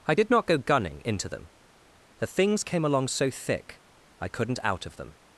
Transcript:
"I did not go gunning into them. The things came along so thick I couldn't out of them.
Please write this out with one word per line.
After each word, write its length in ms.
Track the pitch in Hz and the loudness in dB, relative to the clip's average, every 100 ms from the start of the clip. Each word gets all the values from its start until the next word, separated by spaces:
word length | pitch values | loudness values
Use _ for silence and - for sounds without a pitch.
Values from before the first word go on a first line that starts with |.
| - | 2
"I 80 | |
did 180 | 156 214 | 2 4
not 160 | 240 - | 4 4
go 120 | 156 | 0
gunning 440 | 120 139 90 71 | 4 2 2 -4
into 240 | - 101 - | -4 -4 -4
them. 220 | 52 - _ - _ - - - - | -10 -14 _ -20 _ -20 -20 -20 -8
The 80 | - | -4
things 360 | - 196 208 | 2 2 2
came 220 | - 175 | 0 0
along 240 | 151 139 131 | 2 2 0
so 220 | - 131 | 0 -2
thick 520 | - - 104 - - _ - - - | -2 -4 -4 -6 -20 _ -20 -20 -10
I 80 | 92 | -8
couldn't 320 | - 117 123 | -4 -2 0
out 240 | 107 92 80 | -2 -2 -6
of 100 | - | -14
them. 200 | 65 - _ | -16 -16 _